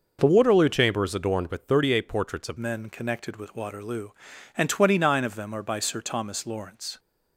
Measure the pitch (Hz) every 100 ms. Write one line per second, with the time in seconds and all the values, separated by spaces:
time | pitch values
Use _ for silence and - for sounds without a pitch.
0 | _ - 139 196 254 196 156 - 120 104
1 | 92 98 95 95 87 90 - 139 143 117
2 | - 110 95 90 - 95 117 113 107 -
3 | 120 117 - 107 101 120 104 101 104 117
4 | 104 _ - - - - 156 - 196 196
5 | 156 139 123 104 104 110 104 107 - 113
6 | - 120 107 98 117 110 95 _ - -
7 | _ _ _